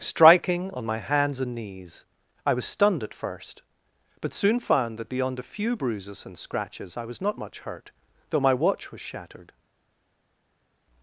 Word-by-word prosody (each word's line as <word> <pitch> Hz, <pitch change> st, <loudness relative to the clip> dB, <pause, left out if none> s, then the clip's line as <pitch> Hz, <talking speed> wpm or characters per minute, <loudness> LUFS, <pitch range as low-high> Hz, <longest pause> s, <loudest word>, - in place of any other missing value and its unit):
Striking 175 Hz, +3 st, +7 dB
on 125 Hz, -, -6 dB
my 110 Hz, 0 st, -2 dB
hands 145 Hz, +2 st, +1 dB
and 125 Hz, -2 st, -3 dB
knees, 95 Hz, -7 st, -10 dB, 0.4 s
I -, -, +3 dB
was 125 Hz, -, -3 dB
stunned 200 Hz, -, +2 dB
at 105 Hz, -, -7 dB
first, -, -, -8 dB, 0.6 s
but -, -, -5 dB
soon 215 Hz, +4 st, +3 dB
found 120 Hz, -, +1 dB
that 115 Hz, -, -8 dB
beyond 130 Hz, 0 st, -2 dB
a 125 Hz, -, -6 dB
few 210 Hz, -, -3 dB
bruises 105 Hz, -, -5 dB
and 90 Hz, -2 st, -13 dB
scratches 90 Hz, -, -6 dB
I 120 Hz, -, -4 dB
was 120 Hz, +6 st, -9 dB
not 205 Hz, +2 st, -1 dB
much -, -, -10 dB
hurt, -, -, -10 dB, 0.4 s
though 155 Hz, -, +1 dB
my 135 Hz, -1 st, +5 dB
watch 125 Hz, -, 0 dB
was -, -, -12 dB
shattered. -, -, -11 dB
130 Hz, 170 wpm, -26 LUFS, 115-170 Hz, 0.6 s, Striking